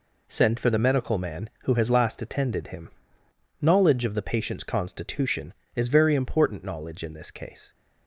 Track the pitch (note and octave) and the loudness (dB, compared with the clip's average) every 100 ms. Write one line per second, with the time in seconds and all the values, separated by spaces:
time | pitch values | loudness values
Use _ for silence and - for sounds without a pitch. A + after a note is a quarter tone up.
0 | _ _ _ - A2+ A#2 B2+ A2 B2 C3+ | _ _ _ 2 2 4 2 4 4 2
1 | - G2 F2+ D#2 A2 _ - A#2 A#2 B2 | 0 -2 -2 -6 -10 _ 0 2 4 4
2 | A#2 - A2+ - C3+ F#2+ D2+ E2+ E2 - | 2 -2 -6 -2 -2 -2 -4 -12 -12 -20
3 | _ _ _ _ _ _ C#3+ F#3+ F#3 B2+ | _ _ _ _ _ _ 4 6 6 4
4 | A#2+ G#2 - A#2 - G#2 - A2+ F2+ - | 0 -2 -2 -4 -2 -8 -2 -2 -2 -8
5 | - - C3+ - D2+ - _ - A#2+ D3 | -8 -4 -2 -2 -6 -16 _ -4 2 4
6 | D#3 C#3+ C3 D#3 D#3 G2+ G2 E2 D#2+ D#2+ | 4 0 0 2 2 0 -6 -8 -8 -8
7 | D#2+ D#2 - - - - - _ _ _ | -10 -8 -12 -10 -12 -12 -18 _ _ _